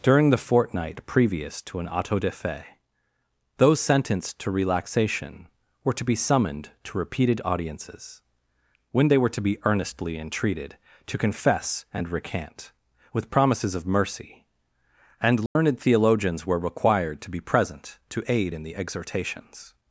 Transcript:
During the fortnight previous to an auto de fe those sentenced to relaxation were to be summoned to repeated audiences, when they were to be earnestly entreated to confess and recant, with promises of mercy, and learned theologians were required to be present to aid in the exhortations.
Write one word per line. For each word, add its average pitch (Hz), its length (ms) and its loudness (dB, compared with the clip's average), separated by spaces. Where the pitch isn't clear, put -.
During 143 280 6
the 123 60 6
fortnight 95 680 0
previous 95 560 0
to - 160 -10
an 85 100 -4
auto 92 300 -2
de 92 160 0
fe 76 320 -8
those 147 240 6
sentenced 131 580 0
to 98 120 -4
relaxation 92 1000 -2
were 135 80 0
to 123 140 -4
be 120 100 2
summoned 90 540 0
to - 120 -8
repeated 120 460 0
audiences, 85 760 -6
when 143 180 4
they 143 80 6
were 123 180 2
to 107 60 -2
be 101 220 0
earnestly 87 540 0
entreated 78 600 -4
to - 100 -6
confess - 760 0
and 85 220 -6
recant, - 580 -8
with - 180 -4
promises 127 440 2
of 87 140 -6
mercy, - 580 -2
and 117 200 4
learned 135 400 0
theologians 107 640 2
were 87 140 0
required 87 640 0
to - 80 -12
be 85 100 -6
present 87 580 -2
to - 200 -8
aid 101 260 0
in 80 80 -8
the 82 160 -12
exhortations. - 960 -8